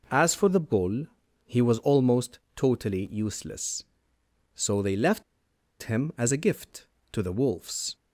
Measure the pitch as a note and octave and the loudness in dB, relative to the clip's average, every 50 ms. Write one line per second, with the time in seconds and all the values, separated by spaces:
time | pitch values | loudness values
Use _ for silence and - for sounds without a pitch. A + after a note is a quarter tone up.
0 | _ - B2+ C#3 E3 E3 - - G#3 G3 F3+ F#3+ D#3 - A#2 G2 F2+ F2+ G#2 B2+ | _ 0 2 2 2 2 2 2 2 2 2 2 0 2 0 2 2 0 -2 -4
1 | D#3 - _ _ _ _ _ _ _ _ - A#2+ A#2+ A#2+ A2+ A2+ - C#3+ C#3+ C#3 | -6 -8 _ _ _ _ _ _ _ _ 0 2 4 4 2 2 2 2 4 4
2 | B2+ B2 B2 B2 B2 - - _ _ _ _ - - C3 A#2+ - - G#2+ G2 F#2 | 6 4 4 2 0 -4 -12 _ _ _ _ 0 2 2 2 0 -2 -4 -2 -2
3 | G2 - F#2 G#2+ G#2+ G#2 - - - D#2 - - - - - - - _ _ _ | -4 -6 -4 -4 -4 -4 -4 -8 -10 -12 -10 -8 -8 -8 -8 -10 -12 _ _ _
4 | _ _ _ _ _ _ _ _ _ _ _ - - - G#2 G2+ G2 G2+ G2 G2 | _ _ _ _ _ _ _ _ _ _ _ -6 -2 -2 0 0 0 0 0 2
5 | A#2+ F3 G#3+ - _ _ _ _ _ _ _ _ _ _ _ _ - - A2 A#2 | 2 2 2 0 _ _ _ _ _ _ _ _ _ _ _ _ -6 -4 -2 -2
6 | C#3 D#3+ - - A#2+ A#2+ C#3 D3 E3 G#3+ D3+ - - _ - - _ _ _ _ | -2 -4 -4 -2 0 0 0 0 0 -2 -2 -2 -10 _ -20 -20 _ _ _ _
7 | _ _ - - F#2+ F2+ F2+ G#2+ C#3 C3 F#2 E2 - - - - - - - _ | _ _ -6 -4 -4 -2 -2 0 0 0 -2 -4 -8 -10 -10 -8 -8 -8 -10 _
8 | _ _ | _ _